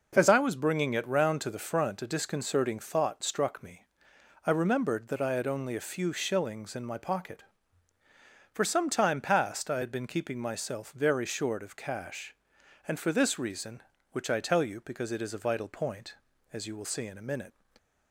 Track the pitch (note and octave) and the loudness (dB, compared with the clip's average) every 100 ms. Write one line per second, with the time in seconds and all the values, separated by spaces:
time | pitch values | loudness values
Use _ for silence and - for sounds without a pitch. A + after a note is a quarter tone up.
0 | _ - E3+ A#3 C#4 C#3 D3+ D#3 C#3+ A#2 | _ 8 10 8 6 2 2 2 2 2
1 | A#2 C#3 D#3 D#3 B2+ G#2 - E3 C#3 G2 | 2 4 4 2 -2 -6 -2 0 0 -2
2 | B2 D#3 - D3+ B2 C#3 B2 A2 - D#3+ | -4 -4 -2 -4 0 2 2 -2 -2 0
3 | C#3 - - - C3+ - A2+ F2+ _ _ | 0 0 -4 0 -2 -2 -16 -18 _ _
4 | - - - - - D#3+ F3 C4 G3 A2+ | -20 -20 -20 -4 0 2 4 2 2 0
5 | A#2 C3+ C3+ B2+ B2+ C3+ C3 A2+ - - | -2 -2 0 0 0 -2 -4 -6 -6 -4
6 | F3+ D3+ - F#3+ C3+ A2 G#2+ B2+ A#2+ A2+ | -2 -2 0 0 -2 -6 -10 -10 -8 -8
7 | - F#3 F3+ - - _ _ _ _ _ | -4 -4 -4 -16 -18 _ _ _ _ _
8 | _ _ - - _ - G3 F4 E4 - | _ _ -20 -20 _ -2 2 2 2 4
9 | F#3+ C#3+ - F#3+ G#2+ - - C3+ B2 B2 | 4 2 4 4 4 -4 -4 -2 -2 -4
10 | B2 E3 D#3+ B2 A#2 G#2+ - A#2 G#2+ B2+ | -4 -4 -4 -6 -4 -6 -6 -8 -8 0
11 | D3 C3+ A2+ - C#3 G#2+ G2+ - - A#2+ | 2 2 0 -2 -2 -2 -6 -10 -6 -6
12 | F2 - - - _ _ - - - D#3+ | -8 -12 -14 -18 _ _ -20 -12 -6 -2
13 | E3 E3+ C4+ - A#2 F#2+ A2+ A#2+ - _ | 0 4 2 2 -4 -4 -10 -14 -20 _
14 | _ B2+ - A2+ - F3 C3 G#2 - A#2+ | _ -6 0 -2 4 2 2 -4 -10 -6
15 | A#2+ A#2 A2 G#2+ A#2+ A#2 G2+ - D3 G2+ | -4 -4 -4 -2 -2 -2 -4 -4 -4 -4
16 | - - _ _ _ A#2 G#2+ G#2+ G#2 - | -14 -18 _ _ _ -10 -8 -8 -6 -6
17 | A2 G2 A#2 C#3 F2+ _ _ _ _ _ | -8 -10 -6 -6 -8 _ _ _ _ _
18 | _ | _